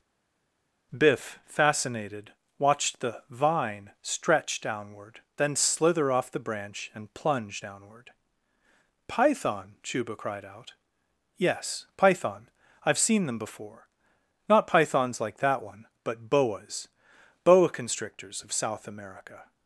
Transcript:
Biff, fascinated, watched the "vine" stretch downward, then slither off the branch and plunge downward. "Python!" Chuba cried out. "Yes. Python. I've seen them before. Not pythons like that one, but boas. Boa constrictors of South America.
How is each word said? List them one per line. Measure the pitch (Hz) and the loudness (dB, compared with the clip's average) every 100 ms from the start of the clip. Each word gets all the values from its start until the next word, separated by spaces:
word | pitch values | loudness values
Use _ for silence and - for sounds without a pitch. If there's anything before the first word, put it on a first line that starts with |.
| _ _ _ _ _ _ _ _ _ 123 | _ _ _ _ _ _ _ _ _ 4
Biff, | 151 123 - - _ | 4 4 -4 -18 _
fascinated, | - 147 147 135 117 101 104 104 _ _ _ | 2 2 2 -4 -6 -10 -14 -16 _ _ _
watched | 139 147 - - | 2 2 -2 -4
the | 127 107 _ | -8 -8 _
"vine" | 120 147 165 120 104 101 _ | -2 0 0 -4 -8 -16 _
stretch | - - - 156 - - | -10 -6 2 2 0 -8
downward, | 135 107 104 104 104 - _ - | -6 -8 -10 -18 -20 -20 _ -2
then | 147 139 | -2 2
slither | - - 160 170 139 | 0 2 2 4 2
off | 127 - | 0 0
the | 151 | -8
branch | 113 107 101 104 - 113 | -6 -8 -8 -14 -14 -14
and | 107 | -14
plunge | - 160 135 104 - | -6 -2 -2 -4 -12
downward. | 107 98 101 113 120 _ _ _ _ _ _ _ _ _ - | -14 -16 -20 -20 -20 _ _ _ _ _ _ _ _ _ -8
"Python!" | - 285 185 135 101 95 104 | 2 2 2 -2 -4 -10 _
Chuba | - 135 117 104 | -6 -6 -4 -8
cried | 117 101 | -8 -10
out. | 98 101 127 _ _ _ _ _ _ _ | -12 -20 -20 _ _ _ _ _ _ _
"Yes. | 175 120 - - - - | -2 0 -6 -12 -14 4
Python. | 190 180 113 98 117 _ _ _ | 4 4 -4 -8 -20 _ _ _
I've | 156 147 | -2 0
seen | - 220 | 2 0
them | 160 113 | 0 -6
before. | 107 - 107 107 _ _ _ _ _ _ - | -10 -12 -18 -18 _ _ _ _ _ _ 4
Not | 214 - | 4 6
pythons | 170 151 147 127 117 | 2 4 2 0 -4
like | 107 - | -6 -2
that | 139 131 | 0 0
one, | 107 98 113 _ | -6 -18 -20 _
but | 120 117 113 | -8 -8 0
boas. | 143 127 95 101 - - _ _ _ _ _ | 2 2 -2 -10 -14 -14 _ _ _ _ _
Boa | - 185 165 | 6 8 6
constrictors | - 117 - 107 - 98 - | 0 -8 -8 -10 -14 -14 -14
of | 107 | -8
South | - 117 104 - | -4 -4 -6 -10
America. | 104 101 92 - 101 - _ | -14 -14 -18 -18 -20 -20 _